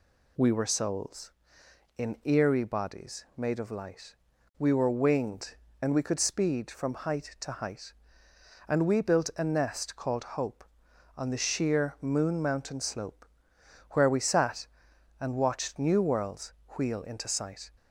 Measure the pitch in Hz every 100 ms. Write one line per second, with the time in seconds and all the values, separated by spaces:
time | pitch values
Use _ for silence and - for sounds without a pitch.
0 | _ _ _ - 123 110 107 - 107 98
1 | - - - _ _ - - _ _ -
2 | 117 110 143 147 147 131 113 107 98 -
3 | - - - - 120 117 107 104 95 95
4 | - _ _ _ _ _ 147 135 127 120
5 | 143 143 117 95 - - - _ 135 143
6 | 147 165 - - 185 127 113 - 131 123
7 | 160 147 - - - 120 101 104 - -
8 | _ - - _ - - - 156 165 214
9 | 214 165 156 - 160 156 127 - - -
10 | 139 120 - - 117 _ - _ _ _
11 | - - 127 127 - - 160 151 143 -
12 | 135 143 160 170 151 139 - 135 - 117
13 | 101 _ - _ _ _ - - - 151
14 | 135 131 - 180 123 - - _ _ _
15 | _ _ 131 127 131 123 - - 143 196
16 | 180 117 101 98 - _ _ - 127 110
17 | 87 113 - - 98 98 - _ _